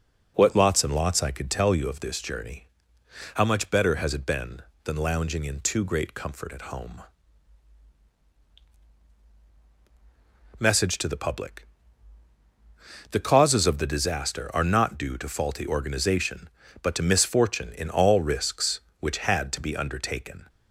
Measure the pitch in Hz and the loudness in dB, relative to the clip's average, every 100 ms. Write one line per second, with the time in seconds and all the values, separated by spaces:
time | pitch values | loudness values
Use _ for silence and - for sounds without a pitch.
0 | _ _ _ - 101 104 98 95 73 73 | _ _ _ 6 6 8 6 4 0 0
1 | 85 - 73 67 69 - 101 87 65 - | 2 0 -2 -4 -6 2 2 2 0 -6
2 | - - - 62 55 - _ _ _ _ | -8 -8 -8 -10 -10 -14 _ _ _ _
3 | _ - - - 110 107 - 101 95 76 | _ -18 -10 0 2 2 2 2 4 2
4 | 78 71 65 71 58 64 - _ - 78 | -2 -4 -4 -4 -6 -14 -20 _ -6 -2
5 | 80 82 80 80 73 69 - 110 95 80 | 0 0 -2 -4 -6 -4 -2 -2 0 -2
6 | - - 71 69 - 67 - 65 60 58 | -2 -8 -10 -10 -12 -12 -10 -10 -10 -14
7 | - _ _ _ _ - _ - - _ | -20 _ _ _ _ -20 _ -20 -20 _
8 | _ _ _ _ _ _ _ _ _ _ | _ _ _ _ _ _ _ _ _ _
9 | _ _ _ _ _ _ _ _ _ _ | _ _ _ _ _ _ _ _ _ _
10 | - _ _ _ - - 110 107 92 - | -20 _ _ _ -20 0 2 4 2 0
11 | - - - - 50 - - _ _ _ | -4 -2 -4 -4 -10 -12 -20 _ _ _
12 | - - _ _ _ _ - - - - | -20 -20 _ _ _ _ -20 -20 -20 -20
13 | - 107 - 135 151 127 87 73 76 73 | -4 -4 6 6 8 6 2 0 -2 -2
14 | 69 78 69 - - - 85 107 113 71 | -2 -2 -6 -8 -4 0 2 2 2 -2
15 | 69 64 73 - 73 - - 76 73 69 | -8 -6 -8 -4 -4 -4 -2 -2 -2 -2
16 | 82 92 - - - _ - - 87 87 | 0 0 -2 -6 -18 _ -20 -6 -4 0
17 | 85 95 - 123 120 - 58 - 82 85 | 2 4 4 2 2 0 -8 -8 -4 4
18 | 95 104 76 69 - - - - _ _ | 6 6 2 -2 -4 -4 -4 -4 _ _
19 | 78 - - 90 69 - 76 - 73 - | -6 -2 0 0 -2 -6 -6 -4 -6 -6
20 | - 64 - 50 - _ _ | -6 -8 -10 -20 -20 _ _